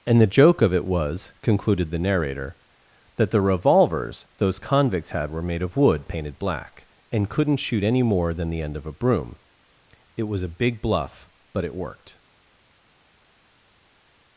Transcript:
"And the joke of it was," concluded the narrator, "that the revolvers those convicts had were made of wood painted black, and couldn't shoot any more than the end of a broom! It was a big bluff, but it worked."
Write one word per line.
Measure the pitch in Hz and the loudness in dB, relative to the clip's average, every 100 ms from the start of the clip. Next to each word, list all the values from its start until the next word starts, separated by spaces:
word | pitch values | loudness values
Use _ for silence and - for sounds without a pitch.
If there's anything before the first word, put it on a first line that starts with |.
"And | - 120 | 4 6
the | 107 | 6
joke | 127 156 165 | 6 6 6
of | 101 | 2
it | 90 | 2
was," | 92 90 73 90 - _ | 0 -2 -2 -4 -10 _
concluded | - 104 - 92 82 | -2 0 0 0 0
the | 82 | -2
narrator, | 92 95 73 67 69 - _ _ _ _ _ - | 0 0 -2 -6 -10 -14 _ _ _ _ _ -2
"that | 107 | 0
the | 110 | 2
revolvers | 98 92 135 180 147 78 57 - - _ | 2 2 4 4 4 0 -6 -10 -16 _
those | 98 90 | -2 -2
convicts | - 135 139 92 - | 0 2 2 0 -4
had | 90 73 | -6 -4
were | 80 | -4
made | 87 85 | -4 -4
of | 90 135 | -4 2
wood | 135 78 - | 2 2 -4
painted | 82 76 71 | -8 -8 -6
black, | 98 76 - - _ _ _ | -6 -6 -10 -20 _ _ _
and | 110 101 | -4 -2
couldn't | - 147 143 | -2 0 -2
shoot | - 110 | -2 -2
any | 101 127 | 0 2
more | 120 95 85 | 2 0 0
than | 85 82 | -2 -4
the | 82 | -4
end | 76 73 | -6 -8
of | 76 | -12
a | |
broom! | 73 123 98 60 - _ _ _ _ _ _ _ - | -4 0 0 -4 -16 _ _ _ _ _ _ _ -8
It | |
was | 107 101 | -6 -4
a | 90 82 | -6 -2
big | 123 113 | -2 -2
bluff, | 117 90 71 - - _ _ | -2 -2 -2 -12 -20 _ _
but | 101 85 | -6 -6
it | 90 | -8
worked." | 82 - - _ _ _ _ _ _ _ _ _ _ _ _ _ _ _ _ _ _ _ _ _ _ | -10 -12 -20 _ _ _ _ _ _ _ _ _ _ _ _ _ _ _ _ _ _ _ _ _ _